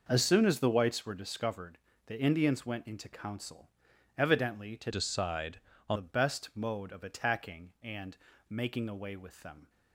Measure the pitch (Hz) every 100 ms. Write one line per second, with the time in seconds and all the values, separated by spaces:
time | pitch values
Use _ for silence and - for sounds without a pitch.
0 | - 127 - 180 214 160 127 117 117 -
1 | - 95 98 - 117 98 87 82 _ _
2 | - 113 139 160 151 131 120 117 - 110
3 | - - 104 101 - 78 - _ _ _
4 | _ - 147 151 120 107 104 113 - 101
5 | - - 90 80 78 - _ - - 104
6 | 85 120 139 - - 104 113 107 95 98
7 | 98 - 120 117 - 85 87 _ 117 107
8 | 95 - - _ _ 107 120 123 113 101
9 | 101 98 92 - 87 78 76 _ _